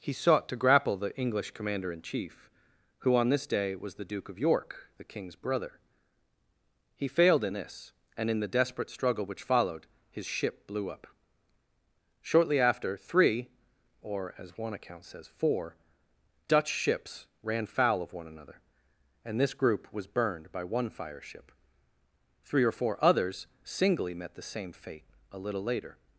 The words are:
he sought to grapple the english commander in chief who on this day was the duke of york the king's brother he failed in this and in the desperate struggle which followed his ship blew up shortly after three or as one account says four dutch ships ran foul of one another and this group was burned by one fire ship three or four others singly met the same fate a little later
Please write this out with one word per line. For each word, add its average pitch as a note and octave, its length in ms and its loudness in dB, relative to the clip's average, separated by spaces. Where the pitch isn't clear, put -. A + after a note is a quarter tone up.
he C#3 100 -4
sought - 360 4
to C3 60 -4
grapple B2+ 420 4
the G2 180 -4
english A2 360 -2
commander G2+ 400 -4
in E2 100 -8
chief - 480 -8
who B2 140 4
on A#2+ 140 4
this C#3 160 2
day G2 300 0
was F#2+ 200 -10
the G2+ 100 -8
duke G2 240 -6
of F#2 100 -12
york - 580 0
the - 60 -14
king's F#2 320 -12
brother A#2+ 440 -4
he C#3 120 -6
failed E3+ 360 4
in G2 100 -2
this - 400 -10
and A2+ 140 0
in A2 80 0
the G#2 80 -2
desperate B2 440 0
struggle G#2+ 360 -2
which G2 160 -8
followed G2 440 0
his G#2 160 -10
ship - 440 -4
blew G2+ 200 -4
up - 200 -12
shortly D3+ 400 4
after A2+ 360 2
three B2 540 2
or G2 360 -6
as F#2 200 -14
one A2 160 -6
account F2 320 -14
says - 240 -16
four G#2 480 -2
dutch D3+ 200 4
ships - 600 -4
ran A2 240 -2
foul A2 380 2
of E2+ 100 -10
one E2+ 140 -10
another D#2 340 -16
and A2+ 140 -4
this C3+ 160 2
group - 380 2
was G2+ 160 -8
burned F#2+ 420 -2
by F2+ 140 -6
one F2+ 260 -2
fire D2+ 300 -10
ship - 320 -18
three C3+ 220 2
or A2+ 80 2
four A2+ 280 -2
others A#2 460 2
singly C3 500 0
met F2 220 -8
the F2+ 80 -14
same F#2 300 -10
fate D#2+ 320 -14
a G2 80 -10
little G2 240 -4
later G#2+ 360 -4